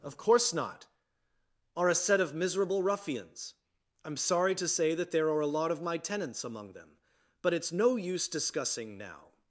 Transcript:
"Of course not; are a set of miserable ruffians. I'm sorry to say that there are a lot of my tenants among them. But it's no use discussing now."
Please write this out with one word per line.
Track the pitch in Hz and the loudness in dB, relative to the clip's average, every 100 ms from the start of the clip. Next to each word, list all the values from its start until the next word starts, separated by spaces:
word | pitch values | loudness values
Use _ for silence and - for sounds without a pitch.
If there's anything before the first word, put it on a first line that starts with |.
"Of | 139 - | -12 -4
course | 202 240 - | 6 6 6
not; | 165 113 - - _ _ _ _ _ _ _ _ | 0 -4 -8 -20 _ _ _ _ _ _ _ _
are | - 180 | 0 2
a | |
set | 170 - 196 | 2 4 4
of | 170 | 2
miserable | 156 180 175 185 196 | 0 -2 0 0 2
ruffians. | 185 202 - 123 85 - - - _ _ _ _ | 0 0 -2 -6 -8 -14 -16 -16 _ _ _ _
I'm | 156 143 | -10 -4
sorry | - 175 185 | 0 2 2
to | 185 175 | 2 0
say | - 160 | 2 2
that | 165 170 | 2 0
there | 160 156 | 2 2
are | 151 | 2
a | 147 | 2
lot | 151 160 | 0 0
of | 160 | -2
my | 170 170 | -2 -4
tenants | 165 208 156 110 | -4 -4 -4 -6
among | 123 113 101 | -8 -8 -12
them. | 90 78 73 _ _ _ _ | -16 -20 -20 _ _ _ _
But | 180 | 0
it's | 170 - | 0 -2
no | 170 240 | 2 4
use | 247 180 180 - | 2 -2 -4 -2
discussing | 160 - 151 131 - 110 101 | -2 -4 -2 -4 -4 -8 -12
now." | 98 76 76 _ _ | -14 -16 -20 _ _